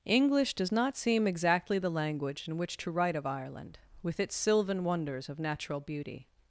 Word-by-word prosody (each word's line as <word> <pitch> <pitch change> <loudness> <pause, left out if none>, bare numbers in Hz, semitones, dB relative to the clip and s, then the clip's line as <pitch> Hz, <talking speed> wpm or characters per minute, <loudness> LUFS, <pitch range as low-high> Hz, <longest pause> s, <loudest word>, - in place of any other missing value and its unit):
English 275 +4 +5
does 190 -1 -1
not 245 +5 +2
seem 225 -3 +3
exactly 175 +2 +3
the 185 -1 0
language 150 -3 -3
in 160 0 -5
which 175 +1 -3
to 180 - -5
write 175 0 +1
of 150 - -4
Ireland, 135 -1 -7 0.2
with 170 -2 -4
its 200 - -1
sylvan 205 -3 +3
wonders 150 -7 -2
of 145 +2 -9
natural 150 -2 -3
beauty. 145 -2 -9
175 Hz, 185 wpm, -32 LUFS, 145-195 Hz, 0.2 s, English